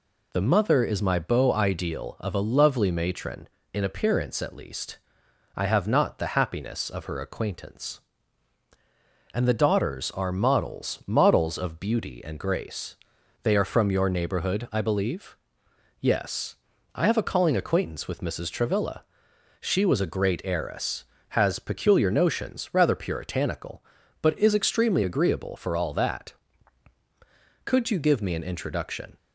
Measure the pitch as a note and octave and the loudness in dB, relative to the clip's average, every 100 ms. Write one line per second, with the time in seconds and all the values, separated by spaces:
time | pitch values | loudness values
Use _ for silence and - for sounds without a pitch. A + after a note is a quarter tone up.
0 | _ _ _ F#2 G#2 F#3 G#3+ C#3+ G#2 G2+ | _ _ _ -2 2 2 4 2 4 2
1 | G2 F2+ E2 A#2+ C3 A2 G2+ F2 F2 D2 | 2 0 2 2 4 2 0 0 -4 -4
2 | A#1+ - G2 G2 G#2 C3 D3+ B2+ G2 E2+ | -8 -6 -4 -2 0 4 4 4 0 2
3 | F2 F2+ - - - _ _ G#2 G2+ - | -2 -4 -8 -10 -14 _ _ -4 -4 -2
4 | G#3+ E3 D2+ - - C2+ - - - - | 0 0 -2 -6 -8 -10 -12 -12 -12 -14
5 | _ _ _ _ _ - G2 G#2+ F2+ C3 | _ _ _ _ _ -4 0 2 2 0
6 | B2 - E2 C#3+ C3 D#2+ B1 - - E2+ | 0 -4 -2 0 0 -4 -8 -10 -8 -8
7 | - C#2 C#2+ - A2 F2+ - - - - | -6 -8 -8 -4 -4 -4 -14 -14 -14 -14
8 | _ _ _ _ _ _ _ _ _ _ | _ _ _ _ _ _ _ _ _ _
9 | _ _ _ - B2 A2 D3 G3 F2 C2+ | _ _ _ 0 2 4 4 4 0 -4
10 | - - F#2 F#2 A#2+ B2+ C#2 G1+ - - | -6 -4 -2 2 2 2 0 -8 -10 -10
11 | - A#2+ F#3+ A2 D#2+ - F2 E2 G2 A#2 | 0 4 6 4 2 -2 -6 -4 -2 -2
12 | D#2 A#1+ - D#2 F#2+ F2 - - - - | -2 -10 -10 -6 -2 -4 -4 -12 -12 -16
13 | _ _ _ _ A2+ G#2 G2 A#2+ G#2 F#2+ | _ _ _ _ 2 2 4 2 4 2
14 | F#2+ F2+ E2+ F#2 F#2 G#2 A#2+ A2 G#2+ G#2 | 2 2 0 0 0 -2 -2 -2 0 0
15 | G#2 F3+ - - _ _ _ _ _ _ | -2 -4 -12 -20 _ _ _ _ _ _
16 | B2+ F2+ - - - - _ _ _ - | 0 0 -2 -10 -10 -14 _ _ _ -2
17 | E3+ A3+ F3+ - E3+ A2 - F3 E2+ D#2+ | 2 2 0 2 2 2 2 0 0 -8
18 | - F2 F2 - E2+ - A#2+ G3 - - | -8 -6 -4 -4 -8 -2 -2 0 -2 -8
19 | _ _ _ _ _ _ - - G3+ A2+ | _ _ _ _ _ _ -2 2 2 2
20 | F#2 - F#2+ F2+ F#2+ F2 A1+ G1+ - - | 0 2 2 2 -2 -4 -4 -8 -8 -8
21 | - _ _ - G2+ F#2 - F#2+ - F#3+ | -14 _ _ 2 2 0 -6 0 4 4
22 | G2 A#2 F3 - - - - F#3 E3 F#2+ | 4 2 2 0 -8 -10 -4 2 4 2
23 | - D#2+ - C3+ C#3 D2+ - - _ _ | -2 -6 -4 -2 -2 -4 -10 -14 _ _
24 | _ _ D#3 D#3 G#3+ G#3 - - A#3 D#3+ | _ _ 0 4 2 4 0 2 2 2
25 | F#2 A2+ E3+ E2 G1+ - - E2+ E2 D2+ | 2 2 0 0 -4 -6 -2 0 0 0
26 | A#2 B1+ - _ _ _ _ _ - _ | -2 -4 -12 _ _ _ _ _ -20 _
27 | _ _ - _ _ _ - B3+ A#3 F#3+ | _ _ -20 _ _ _ 0 0 2 0
28 | D3 C3 G2 E2 E2 F2+ - F2 E2+ - | 2 2 2 -2 -2 -6 -4 -4 -4 -10
29 | - - _ | -12 -16 _